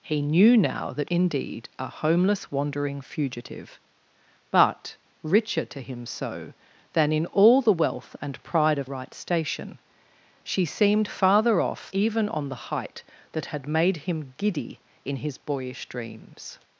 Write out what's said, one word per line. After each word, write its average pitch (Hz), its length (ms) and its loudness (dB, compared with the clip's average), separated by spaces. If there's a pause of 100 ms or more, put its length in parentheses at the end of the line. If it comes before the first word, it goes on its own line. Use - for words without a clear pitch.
He 151 200 -2
knew 185 340 6
now 120 360 0
that 139 180 -4
indeed, 165 600 -2 (100)
a 127 100 -6
homeless 180 640 0
wandering 143 500 -2
fugitive; - 800 -8 (720)
but, - 460 2 (260)
richer 165 420 0
to 135 160 -10
him 120 240 -8
so, 95 480 -8 (420)
than 151 180 4
in 156 140 2
all 233 360 6
the 226 100 4
wealth 143 480 -2
and 143 220 -8
pride 156 360 2
of 131 120 -4
right 131 300 -8
station, - 680 -4 (640)
she - 200 -2
seemed 208 440 2
farther 202 520 2
off 127 340 -4
even 208 360 0
on 143 180 -2
the 131 220 -8
height - 340 -6 (280)
that 151 140 -4
had 139 220 -8
made 165 300 2
him 156 400 -4
giddy 156 420 -4 (240)
in 135 140 -4
his 143 200 -6
boyish 131 500 -6
dreams. - 720 -12 (200)